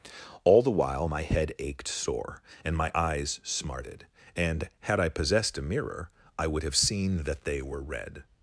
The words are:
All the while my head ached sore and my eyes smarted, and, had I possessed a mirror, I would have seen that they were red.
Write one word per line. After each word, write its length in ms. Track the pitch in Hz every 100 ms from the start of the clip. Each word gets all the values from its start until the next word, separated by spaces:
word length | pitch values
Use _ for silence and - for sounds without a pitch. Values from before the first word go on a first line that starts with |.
| - - - -
All 180 | 87 104
the 100 | 131
while 360 | 92 67 67
my 180 | 82 76
head 300 | 76 82 78 -
ached 280 | 69 71 -
sore 540 | - - 60 - - - -
and 140 | 80 80
my 140 | 80
eyes 460 | 82 82 76 71 -
smarted, 640 | - - 76 65 - - - _ - -
and, 320 | 85 80 - _
had 200 | - 101
I 80 | 85
possessed 500 | - 80 104 107 -
a 40 |
mirror, 480 | 69 95 - - - _ - -
I 100 | 80
would 160 | 76
have 140 | 78 -
seen 480 | - 101 95 90
that 200 | 73 71
they 160 | - 71
were 200 | 67 69
red. 400 | 67 62 50 69 - _